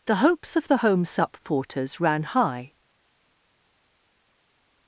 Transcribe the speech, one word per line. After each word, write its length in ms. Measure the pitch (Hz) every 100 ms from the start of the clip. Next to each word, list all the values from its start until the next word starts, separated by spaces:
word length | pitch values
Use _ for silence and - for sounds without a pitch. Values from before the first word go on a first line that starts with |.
| -
The 80 |
hopes 400 | 196 277 339 -
of 120 | 330 -
the 100 |
home 300 | 262 226 185
sup 320 | 175 - 165 -
porters 560 | - 143 131 139 135 -
ran 240 | 165 151
high. 520 | 151 262 185 123 127 _ _ _ _ _ _ _ _ _ _ _ _ _ _ _ _ _ _ _ _ _